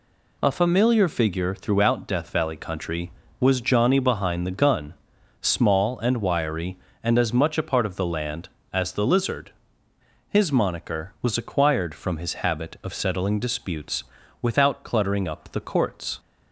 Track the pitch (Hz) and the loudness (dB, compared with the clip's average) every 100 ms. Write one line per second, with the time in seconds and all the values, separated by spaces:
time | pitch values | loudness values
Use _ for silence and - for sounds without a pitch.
0 | _ _ _ _ 139 - 175 180 226 226 | _ _ _ _ -2 2 2 4 4 4
1 | 180 - 113 90 90 98 - 101 104 127 | 2 2 2 2 -2 -2 0 4 4 2
2 | - 90 - 87 80 80 - 80 - 82 | -2 -4 0 0 0 -4 -6 -6 -4 -4
3 | 87 - - - 131 131 117 123 123 135 | -6 -10 -20 0 2 2 2 2 4 2
4 | 127 104 95 87 90 95 143 98 73 - | 2 0 0 0 -4 0 2 2 -4 -16
5 | _ _ _ _ - - 110 95 107 127 | _ _ _ _ -4 2 4 4 2 -2
6 | 113 123 98 85 80 80 87 90 _ _ | -2 0 0 0 -2 -4 -6 -8 _ _
7 | 117 120 117 120 151 - - 127 107 92 | 0 2 2 2 2 0 0 0 0 -2
8 | 90 80 76 78 - _ _ 95 90 - | -4 -2 -4 -6 -12 _ _ -4 -2 -2
9 | 107 185 - 76 - _ _ _ _ _ | 2 2 0 -8 -12 _ _ _ _ _
10 | _ _ _ 208 175 135 98 85 - 80 | _ _ _ 0 2 2 2 -2 -6 -6
11 | 87 _ 123 117 - - 143 123 87 - | -6 _ -4 -4 -4 0 2 2 -2 -4
12 | 98 82 85 - 90 80 82 - 95 - | -4 -4 -6 -4 -2 -2 -6 -8 -10 -4
13 | 98 90 98 104 120 - - 78 - - | -2 0 0 -2 -2 -6 -6 -6 -6 -10
14 | - - - _ 120 127 139 - - 117 | -10 -20 -20 _ -2 2 2 0 -2 0
15 | 98 101 90 78 - 107 - 175 135 - | 2 0 -2 -4 -6 -8 -2 -2 -2 -4
16 | - - _ _ _ | -12 -12 _ _ _